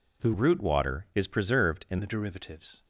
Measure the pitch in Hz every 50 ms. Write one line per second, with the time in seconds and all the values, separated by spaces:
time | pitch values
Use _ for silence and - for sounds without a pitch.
0 | _ _ _ _ - 117 107 92 117 160 175 - 104 85 73 71 67 67 65 71
1 | - _ _ 104 95 - - 110 101 92 127 135 101 85 80 - - _ 95 90
2 | 98 95 113 107 104 101 87 - - - 80 78 - - - - _